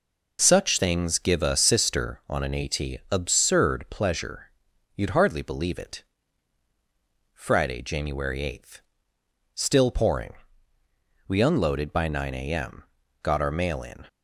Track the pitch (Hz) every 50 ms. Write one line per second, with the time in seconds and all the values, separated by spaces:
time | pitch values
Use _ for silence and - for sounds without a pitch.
0 | _ _ _ _ _ _ _ - - - 175 196 - - - - - 90 87 87
1 | 87 85 82 - _ 95 90 78 78 71 67 - - - 117 113 - - - 67
2 | 60 58 - - _ - - 69 69 69 69 71 71 67 - - 73 65 64 58
3 | _ - 98 95 87 - - - - - 185 175 120 76 65 62 - - - -
4 | 107 92 82 - - - - - - _ _ _ _ _ _ _ _ _ _ -
5 | 101 92 92 156 196 202 - 147 139 - - - - 90 - - - - - -
6 | _ _ _ _ _ _ _ _ _ _ _ _ _ _ _ _ _ _ _ _
7 | _ _ _ _ _ _ _ _ - - 127 90 78 65 64 60 64 - 80 73
8 | 73 73 69 69 69 67 65 67 71 69 62 - _ - - - _ _ _ _
9 | _ _ _ _ _ _ _ _ _ _ _ - - - - 135 127 123 - -
10 | 113 98 73 62 53 50 - - - _ _ _ _ _ _ _ _ _ _ _
11 | _ _ _ _ _ - 95 98 110 147 180 135 85 76 71 69 76 73 - 85
12 | 82 80 76 69 69 67 65 65 65 69 82 80 65 - - - - _ _ _
13 | _ _ _ _ - 80 76 73 73 73 76 82 90 87 78 65 62 60 - -
14 | - - _ _